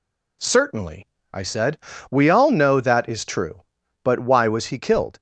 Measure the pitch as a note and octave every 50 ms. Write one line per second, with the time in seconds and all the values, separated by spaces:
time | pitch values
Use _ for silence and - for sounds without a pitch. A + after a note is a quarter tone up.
0 | _ _ _ _ _ _ _ _ - - - B3 C#4+ C#4+ - A2 F#2+ E2 D#2+ F#2
1 | - _ _ _ _ _ - F#2+ F#2+ - - A2 A2 C3+ D3+ _ - - - -
2 | - _ B2 C#3 C#3+ D3+ F3+ A3+ C4+ D#4 B3+ D#3+ C#3+ C#3 C3+ C3+ A#2 B2+ A#2+ A#2+
3 | A#2 - A2+ G#2+ - - - - F#2 D#2 - - _ _ _ _ _ _ _ _
4 | _ B2+ B2 - B2 A#2+ C3 B2 A2+ A2 A2 A2+ - - C#3 B2 - - A3 G3+
5 | F#2 - - _